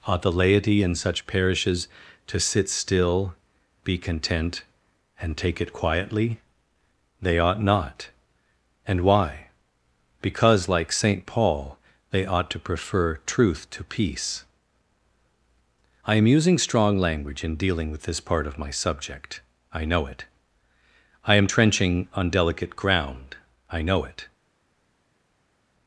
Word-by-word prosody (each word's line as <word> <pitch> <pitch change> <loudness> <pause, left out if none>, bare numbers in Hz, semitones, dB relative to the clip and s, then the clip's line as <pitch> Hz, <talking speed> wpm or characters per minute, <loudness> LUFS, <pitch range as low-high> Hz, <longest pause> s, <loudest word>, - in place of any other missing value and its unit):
Ought 90 0 -1
the 100 - +2
laity 100 +4 +4
in 90 -2 0
such - - -2
parishes 90 -1 0 0.4
to - - -3
sit - - +2
still, 90 -1 +1 0.5
be 90 -1 -2
content, 85 -1 -3 0.6
and 80 -3 -6
take 85 0 -2
it - - -4
quietly? 105 +7 -1 0.8
They 85 -2 +1
ought 90 +5 +2
not. 100 -8 0 0.8
And 90 -2 0
why? 95 -6 +3 0.7
Because, 110 -5 +3
like 85 -3 0
Saint 100 -4 +1
Paul, 75 - -1 0.3
they 95 0 0
ought 90 -2 -1
to - - -4
prefer 85 -2 -2
truth - - +1
to - - -11
peace. - - -4 1.6
I 105 - +2
am 110 0 +5
using 160 +6 +6
strong 105 -4 +3
language 75 -6 -2
in 80 -1 -4
dealing 85 -3 -2
with 75 0 -11
this - - -4
part - - -2
of - - -10
my 75 -2 -9
subject: 65 - -5 0.3
I 80 -1 -5
know 80 -2 0
it. - - -15 1.0
I 105 - +7
am 100 -1 +6
trenching 100 -4 +3
on 95 -3 -1
delicate 85 -2 0
ground: 70 -10 -1 0.3
I 85 - -4
know 90 0 0
it. - - -15
90 Hz, 130 wpm, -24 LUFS, 80-100 Hz, 1.6 s, I